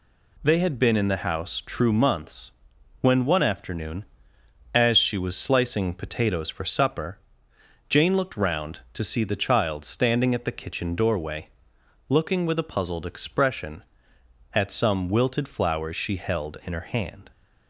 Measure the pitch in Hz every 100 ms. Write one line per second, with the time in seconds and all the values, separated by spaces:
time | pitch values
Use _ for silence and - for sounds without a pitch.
0 | _ _ _ - 143 165 180 127 120 110
1 | 101 95 95 82 82 - - - 120 110
2 | 135 87 78 - - _ - _ - -
3 | 127 127 127 185 127 98 - 85 78 85
4 | - _ - _ _ _ - 123 120 113
5 | - 98 92 - - 131 127 107 92 85
6 | - - 117 87 80 - 95 - 135 -
7 | 78 - _ _ _ _ _ _ _ 147
8 | 170 190 185 - 95 78 76 78 - -
9 | 107 117 104 101 - 120 82 76 - -
10 | 120 120 127 120 123 - - - 85 87
11 | 113 104 78 78 - _ _ _ _ _
12 | _ 139 160 185 170 165 160 - 87 85
13 | 85 - - - 135 - 76 76 - _
14 | _ _ _ _ _ 107 98 - 113 95
15 | 90 107 127 - 139 - 90 80 80 82
16 | - 92 - 87 76 76 - 85 - 120
17 | 90 - - _ _ _